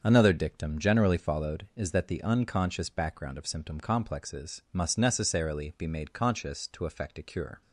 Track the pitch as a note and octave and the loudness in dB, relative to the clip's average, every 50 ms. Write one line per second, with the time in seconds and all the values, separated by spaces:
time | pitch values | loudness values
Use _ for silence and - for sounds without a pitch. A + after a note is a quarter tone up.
0 | - G#2+ A#2+ B2 A2 G#2 F2 D2 D#2+ D2+ _ - - D#2 D2+ D2+ F2 G2+ G#2+ A#2 | 6 8 8 10 8 8 6 4 0 -4 _ -6 -6 -4 -4 0 2 4 6 6
1 | G#2+ F#2+ F2 D#2+ - - D2+ D2+ D#2 D2+ D2+ - F#2+ - _ A#2+ G#2 E2+ - F#2 | 6 4 4 2 0 -2 -2 0 -2 -4 -4 -6 -10 -14 _ -6 -6 0 0 0
2 | - - F#2 - - G2+ A#2 B2 A#2+ - - F#2+ F#2 F2+ - - E2 - _ - | 0 0 -6 -4 0 0 2 2 0 0 0 0 0 0 -2 -4 -6 -6 _ -4
3 | D#2+ D#2 - - D2+ C2+ C2+ C#2+ - - - E2 D2+ - D#2 D2 - - A2+ A#2 | -4 -4 -4 -8 -10 -8 -8 -8 -10 -8 -8 -8 -8 -8 -10 -8 -2 -2 -2 -2
4 | - - D2 C#2+ - - - C#2+ C#2 - - - _ _ - F2+ F2 - - - | -2 -4 -8 -8 -8 -10 -10 -10 -10 -12 -14 -18 _ _ -2 -2 -2 0 0 2
5 | A#2 B2+ - - G#2+ - - E2+ D#2+ D#2 D2+ D2 D2 D2+ - - E2+ D#2+ D#2+ D#2 | 2 2 2 0 -2 0 0 0 0 0 -2 -4 -6 -8 -8 -8 -6 -4 -4 -4
6 | D#2 - _ - A#2+ B2 A2+ - - C#2+ C#2+ - - - - - F2 D#2+ - - | -6 -8 _ -2 -2 -2 -2 -2 -6 -8 -8 -8 -12 -14 -8 -8 -8 -8 -6 -8
7 | - - _ - D#2 - - F#2 D#2+ B1 - - _ _ | -10 -8 _ -14 -16 -8 -8 -8 -8 -8 -10 -18 _ _